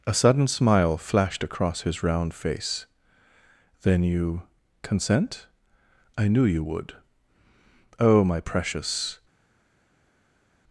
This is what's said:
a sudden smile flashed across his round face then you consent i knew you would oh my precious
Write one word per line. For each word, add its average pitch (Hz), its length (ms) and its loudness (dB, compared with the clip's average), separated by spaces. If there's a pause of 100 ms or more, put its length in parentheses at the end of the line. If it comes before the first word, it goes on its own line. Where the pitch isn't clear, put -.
a 107 80 -2
sudden 135 320 4
smile 95 500 2
flashed - 460 -2
across - 380 -4
his 85 200 -4
round 82 320 0
face - 540 -6 (960)
then 92 180 4
you 87 460 -2 (340)
consent - 680 -2 (720)
i 107 100 0
knew 113 160 4
you 82 200 2
would 78 320 -8 (1040)
oh 110 260 6
my 87 160 0
precious - 800 -6 (1500)